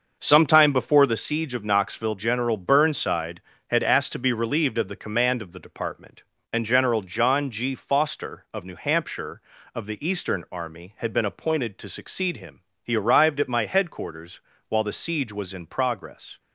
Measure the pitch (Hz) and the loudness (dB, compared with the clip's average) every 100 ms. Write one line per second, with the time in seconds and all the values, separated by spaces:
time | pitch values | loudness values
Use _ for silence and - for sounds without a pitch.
0 | _ _ - 151 156 156 151 131 - 147 | _ _ 4 6 8 8 6 4 4 6
1 | 139 113 - 156 156 123 107 101 98 - | 6 4 -2 -4 -4 -4 2 2 2 -2
2 | 110 101 110 123 120 107 90 139 156 147 | -4 -2 -2 0 0 -2 2 4 4 0
3 | - 85 80 87 _ _ _ 120 110 131 | -2 -2 -4 -10 _ _ _ 0 2 2
4 | - 135 127 113 117 151 143 113 101 101 | 0 -2 -2 0 0 0 0 0 -4 -6
5 | 107 110 123 127 95 87 85 - 87 78 | -4 0 0 0 -4 -12 -14 -6 -6 -6
6 | 87 - _ _ _ 117 107 127 131 113 | -18 -20 _ _ _ -4 2 2 4 0
7 | 92 113 120 139 143 107 127 131 _ 139 | -2 0 2 2 -2 -4 -6 -6 _ 0
8 | 151 - 71 87 _ 110 90 90 139 165 | 0 -4 -10 -10 _ -10 -10 -8 -2 -2
9 | - - 78 82 _ - - 120 104 107 | -2 -8 -8 -10 _ -20 -10 -10 -6 -6
10 | 156 185 - 95 - 90 82 80 90 _ | -4 -4 -2 -4 -4 -8 -8 -10 -16 _
11 | 117 110 104 - 160 160 120 98 101 - | -2 0 -2 -2 -2 0 -2 -8 -12 -12
12 | - - 185 127 87 67 _ _ - 113 | -10 -6 -4 -6 -14 -18 _ _ -2 0
13 | 101 135 156 143 139 120 104 190 180 - | 4 4 4 2 0 0 2 0 0 -6
14 | 90 80 85 - _ _ _ 110 104 - | -8 -8 -14 -18 _ _ _ 0 0 -4
15 | - 165 113 104 92 92 85 - 127 107 | -4 -4 -4 -4 -6 -8 -8 -2 -2 -2
16 | 80 60 - - _ | -8 -14 -20 -20 _